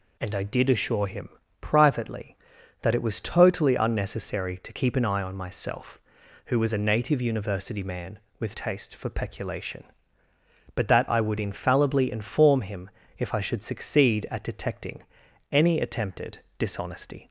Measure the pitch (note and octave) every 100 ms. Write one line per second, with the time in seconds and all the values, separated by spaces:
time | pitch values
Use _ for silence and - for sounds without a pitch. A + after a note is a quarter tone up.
0 | _ _ G#2+ G2+ G2+ B2 B2+ A#2 - G#2+
1 | G2 G2+ G2 _ _ _ - D3+ D3+ B2
2 | A2 G#2+ - _ _ - - _ B2 A#2+
3 | A#2+ - - E3+ F3+ - D3 B2 A2+ A2
4 | G2 A2+ - G2+ F#2 F#2 - - B2+ B2
5 | A2+ G2 F#2+ G2 F2+ - - - - -
6 | _ _ - - - A#2 A2 G#2 G#2 A2
7 | - C3+ A#2+ A2 G#2+ F#2+ - G#2 F#2+ F2+
8 | F2 G2+ _ _ G#2+ - - G2 - -
9 | A#2+ - G#2+ - F#2+ F2 - - - _
10 | _ _ _ _ _ _ - - G#2 B2
11 | - A#2 A2 G#2+ G2+ G2 - C3 C#3+ C3+
12 | C3 A#2 G#2 - D3+ C3+ G2+ F#2+ F2+ _
13 | _ - A#2+ A2 F#2+ A2 - A#2 - D3+
14 | C3 G#2+ - A2+ - - - - - -
15 | - _ _ _ _ C#3+ E3 D#3+ B2 -
16 | G2 - - - _ _ G#2+ - F2 E2+
17 | - - -